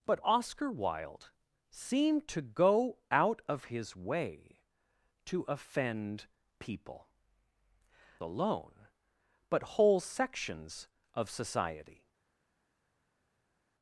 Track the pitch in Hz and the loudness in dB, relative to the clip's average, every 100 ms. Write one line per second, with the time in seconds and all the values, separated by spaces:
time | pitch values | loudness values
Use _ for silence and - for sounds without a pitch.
0 | - 208 - 233 - - 285 170 95 80 | 2 2 4 2 2 -6 -4 0 -2 -2
1 | 76 - - _ _ _ _ - - 262 | -8 -12 -20 _ _ _ _ -16 -2 2
2 | 302 302 - 170 127 107 185 208 247 - | 4 2 -2 -6 -6 4 6 6 2 -6
3 | _ 139 185 220 - 147 - 117 107 95 | _ 4 4 0 -4 -4 -4 -8 -8 -8
4 | 92 160 123 76 - - _ _ _ _ | -4 -2 -4 -8 -20 -20 _ _ _ _
5 | _ _ - 180 - 143 - 147 127 110 | _ _ -4 -4 -2 -6 -2 0 0 0
6 | 104 104 - _ _ _ - 104 - 65 | -4 -6 -10 _ _ _ -8 -8 -8 -16
7 | - _ _ _ _ _ _ _ _ _ | -20 _ _ _ _ _ _ _ _ _
8 | - _ 82 98 202 117 - - 104 _ | -20 _ -8 -2 -2 -2 -6 -20 -20 _
9 | _ _ _ _ _ 165 - - 208 190 | _ _ _ _ _ -2 0 6 6 6
10 | - - 262 - - 80 80 - - _ | 0 -4 -4 -4 -8 -8 -10 -14 -16 _
11 | _ - 107 - 113 123 87 78 78 - | _ -6 -4 -6 -4 -2 -2 -6 -16 -20
12 | _ _ _ _ _ _ _ _ _ _ | _ _ _ _ _ _ _ _ _ _
13 | _ _ _ _ _ _ _ _ | _ _ _ _ _ _ _ _